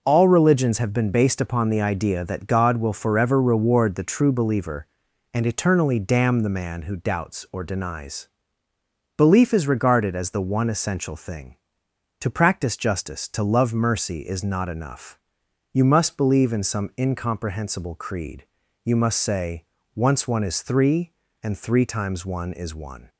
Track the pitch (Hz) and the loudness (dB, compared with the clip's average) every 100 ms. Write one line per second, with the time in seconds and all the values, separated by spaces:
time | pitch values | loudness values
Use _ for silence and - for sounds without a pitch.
0 | - 151 185 180 156 131 127 107 113 110 | 4 6 8 8 8 6 2 0 -2 0
1 | 107 117 131 - 127 120 110 107 104 95 | 0 4 2 2 -2 0 0 0 0 0
2 | 104 90 90 98 104 113 120 120 110 101 | 0 -2 -4 -6 0 2 4 2 -2 -2
3 | 113 107 120 135 123 113 113 120 113 92 | 0 2 2 2 2 2 4 4 2 -2
4 | 90 - 143 123 110 107 85 73 - _ | -8 0 0 2 0 -2 -4 -10 -12 _
5 | _ _ _ 120 117 - 175 180 151 120 | _ _ _ -2 -2 0 2 2 2 0
6 | 95 123 127 123 107 95 87 85 80 95 | 2 2 2 2 0 -2 -4 -8 -8 -6
7 | - 87 - - - 92 87 95 92 80 | -4 -4 -6 -14 -12 -10 -6 -6 -6 -8
8 | 69 - - _ _ _ _ _ _ _ | -12 -16 -18 _ _ _ _ _ _ _
9 | _ - 156 208 240 214 143 127 127 123 | _ 2 6 8 6 2 0 0 2 2
10 | 104 90 90 104 92 104 117 104 - 95 | 2 -2 -4 -4 -2 -2 -2 -2 -4 -6
11 | - 78 - 80 64 - _ _ _ _ | -6 -12 -12 -12 -14 -20 _ _ _ _
12 | _ _ 123 - 170 190 127 - 113 95 | _ _ -8 2 2 2 -4 -2 -2 -2
13 | - 67 - - 101 117 127 113 117 110 | -6 -12 -8 -4 0 2 2 0 0 -2
14 | - 82 71 92 101 95 90 82 76 57 | -4 -8 -6 -4 -4 -4 -4 -6 -10 -14
15 | - - _ _ _ _ _ 131 131 151 | -20 -20 _ _ _ _ _ 2 4 4
16 | 165 - 135 135 127 110 98 104 101 - | 2 0 2 4 2 0 -4 -4 -6 -4
17 | 131 127 120 107 107 95 104 - 87 82 | -4 -2 -4 -4 -6 -6 -8 -8 -10 -10
18 | - 92 76 64 _ _ _ _ 117 117 | -8 -8 -8 -12 _ _ _ _ -2 0
19 | 117 - - 98 87 85 _ _ _ 107 | 0 -2 -2 -2 -4 -8 _ _ _ -2
20 | 127 139 - 117 101 - - 127 135 160 | 0 0 -2 -2 -2 -6 -2 0 2 0
21 | 175 _ _ _ 110 98 - 123 123 110 | -4 _ _ _ -8 -8 0 0 2 -2
22 | 98 92 92 90 87 85 85 78 71 62 | -4 -6 -6 -6 -6 -8 -10 -10 -14 -16
23 | 64 | -20